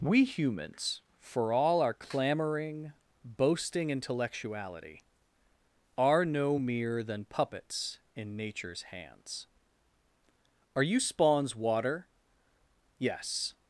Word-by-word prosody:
We 260 +6 +7
humans, 145 - -2 0.2
for 115 -2 -2
all 165 +7 +5
our - - +3
clamoring, 155 +2 -2 0.3
boasting 150 +7 +1
intellectuality, 110 - -5 0.9
are 145 +7 +6
no 145 -3 +2
mere 120 -3 -1
than 105 -2 -7
puppets - - -3 0.2
in 105 -2 -9
Nature's 105 -5 -7
hands. - - -11 1.3
"Are 135 - +5
you 220 - +3
Spawn's 150 - +4
water?" 115 +9 0 0.9
"Yes." - - -2
135 Hz, 90 wpm, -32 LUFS, 115-155 Hz, 1.3 s, We